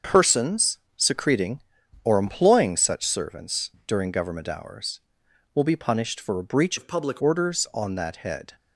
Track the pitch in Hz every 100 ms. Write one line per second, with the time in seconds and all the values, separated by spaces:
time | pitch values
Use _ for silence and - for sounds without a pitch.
0 | - 190 175 123 127 220 - - _ -
1 | - 185 - 120 92 135 _ _ _ -
2 | 117 104 101 - 185 240 113 85 - -
3 | - - 80 87 87 - - _ - 104
4 | 95 92 87 82 82 80 - - - -
5 | _ _ _ _ _ 147 147 160 - 113
6 | 113 - - 92 92 131 180 - - 170
7 | 143 123 143 165 175 170 - 110 104 95
8 | 82 - 95 71 - - _